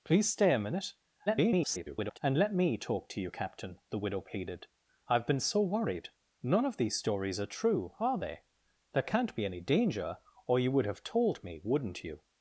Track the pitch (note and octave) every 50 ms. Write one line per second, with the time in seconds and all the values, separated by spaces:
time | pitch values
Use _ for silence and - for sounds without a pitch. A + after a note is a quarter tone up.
0 | _ - D#3 G3+ G#3+ - - - G#3 F3 C#3 A2+ G2+ G#2 D3 G3 - - - _
1 | _ _ _ _ _ G3 A3 A3 D#3+ A3+ A3+ F#3 D3 - - F2+ E2 - - -
2 | G#2 G#2 - - - C#3 C3+ D3 G3 G#3+ G#3+ F3+ F#3 E3 A#2 G2+ - - A2+ F#2
3 | - _ - - F#2+ F2+ - - G2 F#2 - - - F#2+ F2 - _ _ - G#2
4 | G2+ G2+ G2+ F#2+ - - - G2+ F2+ F2+ F2+ F2 - _ _ _ _ _ _ _
5 | _ - A#2+ A#2+ A2+ - C#3+ C3+ - - - G#3 G#3 F3 F#3+ A3+ A3+ C3 F#2 E2+
6 | - - _ _ _ _ _ _ - B2 D#3+ A3 C4 C#4 - - A#2+ G#2 - -
7 | - A2+ G#2 G2 F#2+ G2 F#2 G2+ G2+ - - - - A#3 G#3+ B2+ F#2 E2 - -
8 | G#3+ B3 C4 G3 F#2+ D#2+ D2+ - _ _ _ _ _ _ _ _ _ _ - C3+
9 | - - - A3+ B3+ - - - G#2 F#2+ F2+ F2+ F2 - C3+ G#3 B3 G3 A#2 G#2
10 | D#2 E2+ F2+ - _ - _ - _ - B2 B2+ B2+ B2+ C3+ C#3 A2+ G2+ G2 -
11 | _ - - A#3 A#3+ G#3+ D3+ - - F2 E2 D#2 E2+ G2+ C3 D3+ C3 G2 F2 -
12 | - E2 D2+ - _ _ _ _